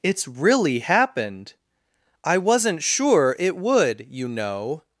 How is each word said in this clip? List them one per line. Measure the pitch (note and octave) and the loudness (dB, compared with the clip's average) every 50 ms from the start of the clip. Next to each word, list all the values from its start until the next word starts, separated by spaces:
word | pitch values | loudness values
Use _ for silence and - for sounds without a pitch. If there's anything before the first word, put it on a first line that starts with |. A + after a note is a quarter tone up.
| - | 0
"It's | F#3 G3 - - | -2 -2 -2 -6
really | C#3 B2 B2 D3 G#3 C4 C4+ G3+ D3 B2 A#2+ | -10 -8 0 2 4 4 4 2 2 0 -2
happened. | - - F3 A3 C4 C4 _ C3 A2 G#2 G2 F#2+ G2 - _ _ _ _ _ _ _ _ _ _ _ _ _ _ - | 0 2 2 2 2 0 _ -6 -6 -6 -8 -14 -18 -20 _ _ _ _ _ _ _ _ _ _ _ _ _ _ -2
I | D#3 F3 F#3+ | 0 0 2
wasn't | F3+ G#3 A#3 B3 A3 A3+ F3+ D#3+ | 2 2 2 2 2 -2 -4 -2
sure | - - - - C4+ D4 B3 D#3+ C3+ C3 C3 | -4 -4 -2 0 2 4 4 4 4 2 0
it | - F3 F#3+ - | 0 -2 -2 -2
would, | F3+ F#3 A#3 C4+ A#3+ E3 B2 G#2+ G2+ - C3 | -2 -2 0 2 2 2 0 -2 -6 -12 -16
you | B2+ B2+ B2+ | -10 -8 -8
know." | B2 A#2 A2+ G#2 G2+ G2+ G2 G#2 A#2+ D3 D#3+ _ _ _ _ | -6 -6 -6 -6 -6 -6 -6 -6 -8 -10 -10 _ _ _ _